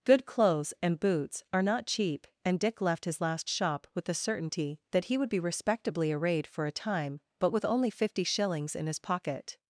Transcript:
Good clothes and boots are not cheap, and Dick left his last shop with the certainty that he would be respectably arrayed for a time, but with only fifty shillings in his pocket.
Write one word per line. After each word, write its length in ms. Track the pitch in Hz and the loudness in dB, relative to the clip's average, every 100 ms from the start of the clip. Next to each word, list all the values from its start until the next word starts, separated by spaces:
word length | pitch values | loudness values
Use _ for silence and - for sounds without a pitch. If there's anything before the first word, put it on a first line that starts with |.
Good 220 | - 262 | 8 6
clothes 480 | - - 208 156 151 - | 6 4 4 4 -2 -2
and 180 | 180 165 | 0 2
boots 440 | 202 170 139 - _ | 2 2 -2 -8 _
are 80 | 190 | 0
not 240 | 196 208 | 0 -2
cheap, 400 | - - 190 143 - _ | -2 -2 0 -2 -8 _
and 160 | 185 180 | -2 2
Dick 220 | 214 - | 0 0
left 240 | 180 165 | 0 0
his 160 | 175 160 | -4 -2
last 260 | 165 165 - | -2 -2 -4
shop 380 | - 175 147 - | -2 -2 -2 -6
with 120 | - | -6
the 100 | 170 | -4
certainty 640 | 170 - 220 160 - 147 143 _ | -4 -2 -4 -4 -4 -4 -6 _
that 140 | 185 | -2
he 120 | - 262 | 0 -2
would 120 | 269 | 0
be 100 | 196 | 0
respectably 720 | 170 - - 226 - 170 156 | 0 -2 -2 0 -2 0 0
arrayed 360 | 147 170 165 151 | 2 0 0 -2
for 180 | - | -4
a 60 | 151 | -4
time, 480 | - 220 185 143 143 _ _ | -4 -4 -2 -2 -8 _ _
but 140 | 180 | 0
with 120 | 214 | 2
only 280 | - 247 247 | 0 2 0
fifty 320 | - 220 - | 0 -2 0
shillings 520 | 175 - 202 160 151 | -2 0 0 0 -4
in 120 | - 156 | -4 -4
his 100 | 151 | -6
pocket. 600 | - 180 - 135 - - _ | -4 -4 -2 -6 -10 -18 _